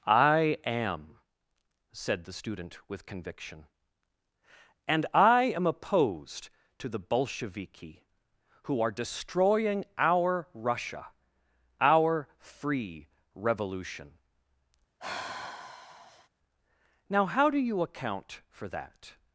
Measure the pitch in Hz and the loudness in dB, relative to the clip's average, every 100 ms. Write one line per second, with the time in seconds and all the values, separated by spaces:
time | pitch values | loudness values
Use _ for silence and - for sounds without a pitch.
0 | - 113 143 156 160 147 - 117 110 82 | 6 6 6 6 2 0 -4 -2 -2 -4
1 | 76 - _ _ _ _ _ _ _ - | -8 -20 _ _ _ _ _ _ _ -10
2 | - 101 85 - 113 98 85 - _ 98 | -4 -4 -6 -12 -10 -8 -10 -14 _ -14
3 | - 95 85 - - 78 73 _ _ _ | -10 -12 -12 -12 -16 -16 -20 _ _ _
4 | _ _ _ _ _ - - _ - 156 | _ _ _ _ _ -20 -20 _ -2 0
5 | 151 156 208 247 254 175 175 - - 196 | 2 6 6 6 2 0 -2 -2 0 2
6 | 127 82 71 - - _ _ _ 131 104 | 2 0 -12 -16 -16 _ _ _ -8 -8
7 | 87 120 135 - 113 90 92 - 82 - | 0 0 0 -6 -8 -8 -12 -14 -18 -18
8 | _ _ _ _ _ _ - 131 113 104 | _ _ _ _ _ _ -4 0 0 -2
9 | 117 - - 175 190 220 214 202 - - | -8 -8 -6 2 4 4 0 -4 -6 0
10 | 151 180 180 180 160 113 120 120 - 73 | 2 4 2 -2 -6 -4 -2 -2 -4 -12
11 | - _ _ _ _ _ _ _ 135 160 | -14 _ _ _ _ _ _ _ 6 6
12 | 160 165 135 _ - - 147 139 101 80 | 4 0 -6 _ -20 -8 -4 -2 -4 -10
13 | 73 _ _ 92 110 107 101 95 87 - | -16 _ _ -2 0 0 -2 -4 -8 -12
14 | - _ _ _ _ _ _ _ _ _ | -16 _ _ _ _ _ _ _ _ _
15 | - - - - - - - - - - | -10 -10 -10 -10 -12 -14 -16 -18 -20 -20
16 | - - _ _ _ _ _ _ _ _ | -20 -20 _ _ _ _ _ _ _ _
17 | _ 202 190 202 294 285 240 202 165 - | _ 0 2 2 2 2 0 -2 -2 -4
18 | 123 98 - - _ - 101 82 67 _ | -4 -4 -8 -20 _ -12 -8 -8 -10 _
19 | - - _ | -20 -20 _